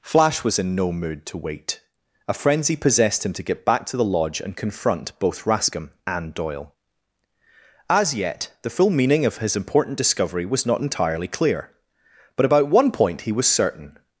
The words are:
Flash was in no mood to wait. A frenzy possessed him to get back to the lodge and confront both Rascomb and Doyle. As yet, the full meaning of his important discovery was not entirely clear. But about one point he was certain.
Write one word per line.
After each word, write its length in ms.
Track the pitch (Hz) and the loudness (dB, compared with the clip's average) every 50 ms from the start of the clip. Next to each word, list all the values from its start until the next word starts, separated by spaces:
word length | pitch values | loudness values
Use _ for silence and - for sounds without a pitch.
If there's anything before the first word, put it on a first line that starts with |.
Flash 420 | _ - - 160 156 156 - - - | _ 4 4 6 6 6 2 0 -2
was 160 | 117 - - | -2 0 0
in 160 | 92 92 92 | -2 -2 0
no 160 | 95 95 90 | 0 0 0
mood 340 | 87 85 82 80 80 76 _ | -2 -2 -4 -6 -6 -8 _
to 100 | - - | -12 -12
wait. 440 | 87 78 80 76 76 _ - - - _ _ _ _ _ _ _ _ _ | -8 -8 -8 -8 -8 _ -10 -10 -10 _ _ _ _ _ _ _ _ _
A 60 | - - | -6 -6
frenzy 420 | - - 143 147 160 147 156 165 | 0 2 2 2 2 0 -2 -2
possessed 500 | 147 - 139 - - 113 104 - - - | -2 -2 -2 2 2 2 2 2 -2 -4
him 80 | 101 87 | -4 -6
to 100 | - 80 | -6 -4
get 220 | - 90 - _ | -6 -6 -2 _
back 200 | - 117 - - | 0 0 0 -2
to 100 | - - | -6 -2
the 60 | 123 117 | -2 0
lodge 380 | 101 92 82 80 80 78 - | 0 2 0 0 -2 -4 -8
and 140 | - 98 92 | -10 -10 -8
confront 640 | - - 107 - - - 120 95 85 - - - _ | -6 -8 -8 -8 -2 0 0 0 0 -6 -14 -6 _
both 260 | 98 90 82 - - | -2 -2 -2 -2 0
Rascomb 460 | 107 110 104 - - - 85 80 71 _ _ _ | 0 0 2 0 -4 -4 -6 -12 -12 _ _ _
and 280 | 92 92 87 82 80 78 | -6 -6 -6 -6 -6 -6
Doyle. 400 | - 82 80 73 71 73 73 _ _ _ _ _ _ _ _ _ _ _ _ _ _ _ _ _ _ _ _ _ _ _ - | -6 -6 -6 -6 -8 -12 -14 _ _ _ _ _ _ _ _ _ _ _ _ _ _ _ _ _ _ _ _ _ _ _ 2
As 260 | 170 202 208 156 147 | 2 2 2 0 -2
yet, 360 | 107 92 85 - - - - _ _ | -2 -4 -4 -4 -6 -10 -12 _ _
the 80 | - 123 | -10 -6
full 200 | - - 185 214 | 2 2 2 4
meaning 360 | 180 139 127 131 143 160 147 | 4 2 4 4 4 4 2
of 140 | 110 - - | 0 -2 -2
his 160 | 113 104 - | -4 -2 -2
important 420 | 104 92 - - 147 143 - 139 | -2 -4 2 2 2 2 2 -4
discovery 480 | - 127 - - - 95 85 90 87 87 | -2 0 0 2 0 -2 -2 -2 -6 -4
was 200 | 98 127 123 - | -2 -4 -2 0
not 160 | 120 113 - | 0 0 0
entirely 460 | 139 139 - - 90 80 80 82 90 | -2 -4 -2 -2 0 0 0 -4 -6
clear. 440 | - - - 165 147 98 73 - - _ _ _ _ _ _ _ _ _ _ _ _ _ | -8 -4 -2 0 0 0 -2 -6 -14 _ _ _ _ _ _ _ _ _ _ _ _ _
But 100 | - 131 | 0 4
about 240 | 131 147 147 143 143 | 6 6 4 4 6
one 220 | 160 226 269 262 | 6 6 6 4
point 300 | - - 113 90 85 - | 4 4 2 2 2 -4
he 100 | - 113 | -6 -4
was 160 | 107 113 - | -2 0 2
certain. 520 | - - - 104 85 - 76 76 73 - - _ _ _ _ | 2 2 2 2 0 -2 -6 -18 -18 -20 -20 _ _ _ _